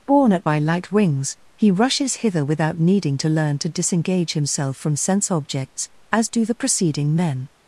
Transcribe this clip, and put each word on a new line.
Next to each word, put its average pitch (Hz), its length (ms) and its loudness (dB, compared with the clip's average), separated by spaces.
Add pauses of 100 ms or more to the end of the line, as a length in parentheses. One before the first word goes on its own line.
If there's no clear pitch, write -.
Borne 277 280 4
at 170 120 0
by 151 160 2
light 165 340 -2
wings, 156 440 0 (200)
he 214 140 4
rushes 247 460 0
hither 175 280 0
without 156 340 -2
needing 165 400 2
to 160 100 -2
learn 151 300 0
to - 100 -6
disengage 175 640 -2
himself 143 440 -2
from 151 200 -2
sense 196 340 -2
objects, 143 580 -6 (240)
as 220 160 2
do 226 160 -2
the 226 100 -2
preceding 151 600 0
men. 143 340 -2 (180)